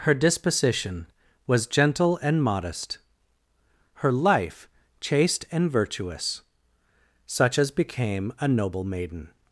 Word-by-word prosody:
Her 150 -1 +5
disposition 140 - +1 0.4
was 120 -3 +2
gentle 155 +6 +3
and 150 +2 +2
modest, 95 - -3 1.0
her 140 - +1
life 130 - +1 0.3
chaste 155 - +2
and 170 0 0
virtuous 100 - -3 0.8
such 125 - +2
as 140 -1 +3
became 120 - -3
a 145 - -1
noble 100 -8 0
maiden. 90 -4 -8
125 Hz, 105 wpm, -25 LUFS, 95-150 Hz, 1.0 s, Her